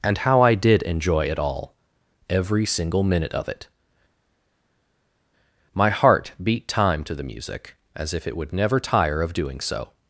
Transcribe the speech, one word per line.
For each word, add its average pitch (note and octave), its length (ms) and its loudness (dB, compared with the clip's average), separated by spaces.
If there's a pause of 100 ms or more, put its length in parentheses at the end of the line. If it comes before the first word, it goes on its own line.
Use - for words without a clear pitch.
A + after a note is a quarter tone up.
And G#2 160 0
how C3 220 4
I A#2+ 140 6
did G#2+ 260 4
enjoy E2 440 0
it D2+ 140 -2
all, C#2+ 360 -4 (560)
every G2+ 360 0
single F2+ 380 -2
minute F2 300 0
of - 160 -6
it! - 180 -12 (2000)
My G2+ 160 2
heart A2 420 4 (100)
beat A2+ 260 -2
time F2+ 340 0
to D#2 140 -8
the C#2 80 -8
music - 520 -12 (200)
as D#2 180 -6
if E2 140 -6
it - 80 -8
would D#2 160 -8
never G#2 260 0
tire D#2+ 440 0
of E2+ 120 -4
doing C2+ 260 -4
so. - 300 -8 (200)